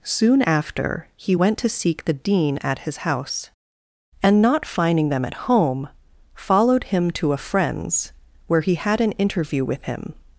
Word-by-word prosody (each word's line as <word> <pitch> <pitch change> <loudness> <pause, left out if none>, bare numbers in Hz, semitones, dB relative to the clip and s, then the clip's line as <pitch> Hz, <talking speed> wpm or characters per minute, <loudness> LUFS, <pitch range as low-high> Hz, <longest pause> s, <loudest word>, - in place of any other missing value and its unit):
Soon 245 +4 +4
after 155 -4 -1
he 190 - -1
went 190 +5 +3
to 235 - 0
seek 175 -8 -2
the 160 - +1
Dean 150 -1 0
at 135 - -3
his 155 - -7
house; - - -4 0.7
and 205 +2 +6
not 280 +7 +3
finding 165 -3 +1
them 130 -3 -1
at - - -7
home, 145 - +1 0.5
followed 235 +6 +3
him 175 -3 0
to 150 -3 -1
a - - -1
friend's, 180 - -1 0.3
where 165 -1 +3
he 180 +3 +1
had 210 +5 -1
an 220 -2 +2
interview 170 -9 -1
with - - -5
him. - - -8
175 Hz, 170 wpm, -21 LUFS, 150-210 Hz, 0.7 s, and